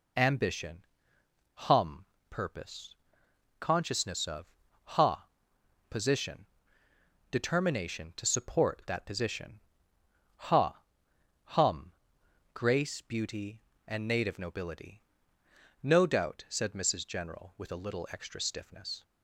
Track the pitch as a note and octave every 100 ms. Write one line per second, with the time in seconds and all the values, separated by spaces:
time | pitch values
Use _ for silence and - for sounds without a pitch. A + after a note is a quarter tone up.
0 | _ - B2+ C3+ G2 - D#2+ E2 _ _
1 | _ _ _ _ _ - - C3+ E2+ C#2+
2 | - _ _ - F#2 - - - - -
3 | _ _ _ _ _ _ - E3 D#3+ A#2+
4 | - F2 - D#2 - _ _ _ - -
5 | D3 - - _ _ _ _ _ _ A2+
6 | A2 C#3 - D2 - _ _ _ _ _
7 | _ _ _ A#2+ - E3+ F#3 B2 E2+ -
8 | E2 - - - - - A#2 - - F2+
9 | - G2+ A2+ - - G#2+ _ _ _ _
10 | _ _ _ _ - D#3 F2 - _ _
11 | _ _ _ _ _ - C#3 D2+ D#2 _
12 | _ _ _ _ _ - A#2 C3+ D3 -
13 | _ A2+ G#2+ G#2+ G2+ A2 _ _ - A2
14 | G#2+ A#2 G#2 F2 F2 G2 F2 D#2 - G2+
15 | _ _ _ _ _ - - _ C3+ E3
16 | F#3 A2 E2 - - - G#2+ G2 F#2 F2+
17 | - F#2 E2 - F#2 - F#2 F2 G2+ F#2+
18 | E2 - - - - - - - G2 -
19 | _ _